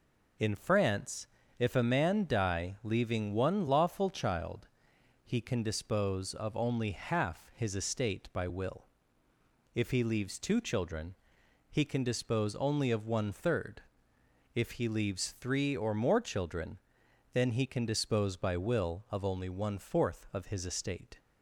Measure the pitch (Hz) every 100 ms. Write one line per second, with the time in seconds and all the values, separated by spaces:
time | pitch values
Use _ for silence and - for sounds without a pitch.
0 | _ _ _ _ 107 101 - 196 147 101
1 | 123 - - _ _ - 123 131 117 131
2 | 160 208 175 110 92 85 87 95 110 113
3 | 113 117 104 104 139 208 151 139 175 -
4 | 196 - 113 85 85 87 - _ _ _
5 | _ _ - 123 - 123 110 - - 107
6 | 101 95 95 - 107 107 117 120 110 -
7 | - 170 107 78 - - 113 98 - -
8 | 120 95 - 95 90 90 92 - - _
9 | _ _ _ _ _ _ _ 123 120 127
10 | 113 110 95 - - 226 - 107 85 80
11 | 80 - _ _ _ _ _ - 143 139
12 | 123 113 - 113 104 - 143 147 135 113
13 | 110 113 104 - 175 131 - - - _
14 | _ _ _ _ _ 117 117 - 117 110
15 | 104 92 - - 123 135 143 127 107 107
16 | 127 220 - 104 87 85 76 - _ _
17 | _ _ _ 123 127 117 131 123 113 107
18 | - 110 101 90 95 87 98 120 85 85
19 | - 101 98 92 92 92 104 98 - 170
20 | 120 - - 101 - 101 90 - - 90
21 | - - _ _